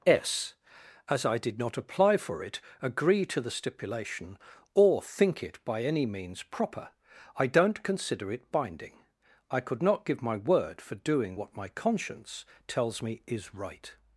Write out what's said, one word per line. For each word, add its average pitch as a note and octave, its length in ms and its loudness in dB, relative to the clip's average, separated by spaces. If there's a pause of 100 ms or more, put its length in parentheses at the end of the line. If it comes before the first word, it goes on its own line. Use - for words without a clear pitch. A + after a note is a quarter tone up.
S." - 500 4 (540)
As C3+ 160 0
I A#2 120 4
did A2 220 -4
not A#2+ 180 -2
apply G3 400 4
for - 260 -6
it, - 180 -10 (220)
agree D3+ 440 2
to - 140 -2
the A#2 100 -4
stipulation, G2 880 -8 (360)
or G3 280 8
think - 420 2
it - 200 -12
by A2 180 -2
any D3 240 0
means F#2 360 -8
proper, - 480 -6 (460)
I C3+ 100 2
don't F#3 380 4
consider G#2+ 480 -4
it - 200 -8
binding. G#2 460 -4 (520)
I C3 100 0
could B2 220 -4
not F#3+ 240 2
give - 160 -2
my A#2 140 0
word G#2+ 440 2
for - 160 -10
doing G#2 420 -2
what G2+ 200 -10
my G2 120 -8
conscience - 760 -4 (240)
tells A#2 340 -2
me A2+ 240 -6
is A2 280 -8
Right. F#2+ 420 -12 (200)